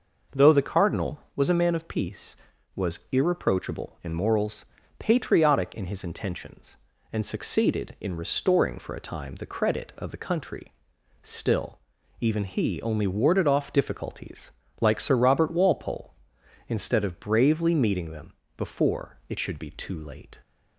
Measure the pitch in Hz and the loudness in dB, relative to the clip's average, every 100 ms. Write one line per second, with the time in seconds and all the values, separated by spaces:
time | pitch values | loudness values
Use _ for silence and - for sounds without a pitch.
0 | _ _ _ 131 143 143 139 165 196 107 | _ _ _ 6 8 8 4 2 2 2
1 | 73 143 _ - 143 175 175 165 - 175 | -2 -4 _ -2 2 4 2 0 -4 -4
2 | 131 101 - - - _ _ - 90 - | -4 -6 -14 -14 -20 _ _ -2 -2 -2
3 | _ 131 160 175 - 95 - 82 - _ | _ 0 0 0 0 0 -2 -6 -8 _
4 | 82 82 101 110 107 - - _ _ _ | -6 -2 2 2 0 -6 -18 _ _ _
5 | - 247 - 185 151 135 90 - 90 98 | 2 2 4 4 4 2 0 -6 -6 -6
6 | 87 - 98 85 - - - - _ _ | -6 -6 -6 -6 -10 -18 -20 -20 _ _
7 | _ 110 104 - - - 220 87 62 - | _ -4 -4 -4 0 2 2 0 -6 -8
8 | 98 85 82 - - 180 82 60 - 58 | -6 -4 -4 -2 2 2 2 -2 -10 -10
9 | - 80 69 65 - - 220 71 - - | -8 -8 -8 -10 -10 -4 -2 -2 -8 -10
10 | 90 - - 170 - - - _ _ _ | -10 -8 -6 -6 -6 -12 -12 _ _ _
11 | _ _ - - - 95 - - _ _ | _ _ -8 -4 2 0 0 -14 _ _
12 | _ - 117 104 95 - 143 82 113 110 | _ -2 -2 0 -2 -2 -2 -2 -2 -2
13 | 101 98 135 185 156 139 - 143 - 104 | -2 0 2 2 2 0 2 0 0 -6
14 | - - - - - _ _ _ 110 110 | -8 -10 -16 -16 -18 _ _ _ 2 2
15 | - 127 123 139 156 165 190 143 - - | 2 4 4 4 2 2 2 2 -4 -6
16 | - _ _ _ _ - - 110 - 117 | -10 _ _ _ _ -20 -4 -4 0 0
17 | 95 90 104 110 139 156 165 170 113 90 | 0 -4 0 4 4 4 2 2 2 0
18 | 82 78 76 - _ - 98 - 143 73 | -4 -10 -14 -20 _ -8 -8 0 0 2
19 | - - _ - - 78 76 - - 80 | -8 -16 _ -6 -4 -6 -8 -10 -8 -8
20 | 73 69 - - _ _ _ | -8 -12 -16 -20 _ _ _